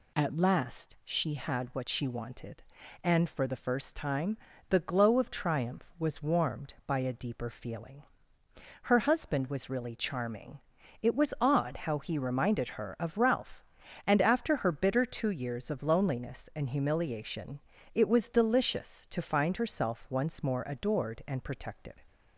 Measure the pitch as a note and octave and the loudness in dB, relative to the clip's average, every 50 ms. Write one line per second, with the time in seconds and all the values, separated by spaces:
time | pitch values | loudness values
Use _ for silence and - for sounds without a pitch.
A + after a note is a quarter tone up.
0 | _ _ _ D3+ D3+ - - D#3+ F3+ F#3+ F#3+ E3 B2+ A#2+ - - - - - - | _ _ _ 0 0 0 2 2 2 4 4 2 0 -2 -8 -14 -14 -16 -18 -20
1 | _ - - - - D#3+ D3 C#3 - - C3+ B2 B2+ B2 - C#3 B2 - - - | _ -4 -4 -2 -2 -2 -4 -4 -4 -2 -2 -2 -2 -4 -6 -6 -4 -4 -2 -2
2 | D3 C3 A#2+ A#2+ A2 A#2+ C3+ - - G2+ - - - - _ - - - - - | -2 -2 -2 -4 -6 -8 -12 -12 -12 -14 -14 -16 -20 -20 _ -20 -20 -20 -20 -4
3 | - F3 F3 E3 E3+ D#3 - - C3+ B2 C3 - - B2+ B2+ C3+ - - - - | 2 4 4 4 4 2 0 -2 -2 -2 -2 -4 -2 -2 -2 -2 -4 -8 -10 -6
4 | - C#3+ C#3 C#3 D#3+ G3 A3 - - - - - _ _ - F3+ - - F3 F#3+ | -4 -2 -2 -2 -2 -2 -4 -6 -10 -20 -20 -20 _ _ 0 2 2 2 4 6
5 | G3+ G#3+ A#3 B3+ B3 - - - - F3+ D#3+ C#3+ A#2+ A#2 C3 - - - - - | 6 6 6 4 2 0 -6 -4 -2 0 0 0 0 -2 -4 -10 -14 -20 -6 -2
6 | E3 D#3+ - - D3 D3+ E3+ E3+ E3 C#3+ - - C#3 - - - _ - C#3 C3+ | -2 -2 -2 -2 -2 0 2 2 2 0 -2 -6 -10 -14 -14 -14 _ -2 -2 0
7 | C3 C3 B2 - - A#2+ A#2+ - A#2+ A#2 - - - A#2+ A2+ G#2+ A2 C3 C3+ C#3+ | 0 -2 -4 -4 -6 -8 -6 -6 -6 -8 -8 -8 -8 -8 -8 -8 -10 -14 -18 -20
8 | C#3+ _ - _ _ _ _ _ _ _ _ - - - - - - - B3 A#3+ | -20 _ -20 _ _ _ _ _ _ _ _ -20 -20 -20 -20 -16 2 4 4 4
9 | - C#4 D#4+ D#4+ - - D#3+ C3+ C3 B2+ C#3+ C3 - - C3 B2+ A#2+ A#2+ A#2 - | 6 4 2 2 2 -2 0 -2 0 -2 -4 -6 -4 -4 -4 -4 -4 -6 -4 -4
10 | - - C#3 B2+ A#2+ A#2 A2 G2+ - - - C#3+ _ _ _ _ - - - - | -4 -4 -2 -4 -4 -4 -6 -8 -12 -14 -16 -18 _ _ _ _ -20 -20 -14 0
11 | - A3+ - A#3+ D4+ - - - A#3 C4+ D4 F#3+ - B2 C3+ - - E3 D3+ C#3+ | 2 2 4 4 2 2 2 2 2 4 4 4 2 0 -8 -6 -2 -2 -2 -2
12 | - - E3 D3 B2+ B2+ B2 C3 C#3+ G3+ A3 D#3+ B2+ - - - G#2+ G2 - - | -2 -2 -2 -2 0 0 2 2 2 2 2 2 0 -4 -4 -8 -8 -8 -6 -6
13 | E3+ E3 - G3 A#3+ C4 G#3+ - - - - - _ _ _ _ - - - - | -6 -6 0 2 2 2 2 0 -2 -12 -16 -20 _ _ _ _ -20 -20 -20 -10
14 | - - G#3 G3+ - G#3+ A#3+ - - - D4+ B3+ - F#3 D#3+ - - G3 - A#3+ | 2 4 4 4 6 4 2 2 2 0 0 2 2 0 0 2 0 2 2 2
15 | B3+ - - - - G#3+ G3 C#3 B2 B2 A#2+ A#2+ - - D3+ B2 C#3+ D3+ D#3+ F3+ | 0 0 -4 -2 -2 -2 -2 -2 -4 -4 -4 -6 -4 -6 -6 -4 2 2 4 4
16 | G3+ F#3+ C3 A#2+ B2 - B2+ - - - - D3+ D3 B2 B2+ C#3+ C#3 C#3+ D3+ E3 | 4 2 0 -2 -4 -8 -12 -14 -18 -10 -4 -4 -4 -2 0 0 0 2 2 0
17 | E3+ D3 A#2 G#2+ A2+ - - - F2+ - C#3 C#3+ _ - - - - - - A3 | 0 -2 -4 -6 -6 -8 -8 -8 -8 -10 -12 -12 _ -20 -20 -20 -20 -4 2 2
18 | A3 F3+ A3+ A#3+ - - - A#3 A3+ A3 A3 C4 B3 - - - - - - - | 4 6 6 2 2 4 2 4 4 6 4 2 2 2 -4 -4 -8 -10 -14 -16
19 | - _ - F3+ D#3+ - - D3 C#3+ E3+ F3+ - - - - - B2+ A2+ A#2 - | -12 _ -6 -6 -2 0 2 2 2 2 0 -2 -4 -4 -2 -2 -2 -2 -2 -6
20 | - - C3 C3 C#3 D#3+ - - - C#3 C3 B2+ - - C#3+ - - G#3 G#3+ F3+ | -8 -4 -2 0 0 0 -4 -4 -2 -2 -2 -2 -4 -6 -8 -2 0 0 0 0
21 | A#2 A2 A2+ - - - C3+ B2+ - - C3+ - - A2+ - - - - - - | 0 -2 -6 -10 -8 -6 -6 -6 -4 -6 -8 -6 -6 -10 -10 -10 -16 -18 -18 -18
22 | - - _ _ _ _ _ | -20 -20 _ _ _ _ _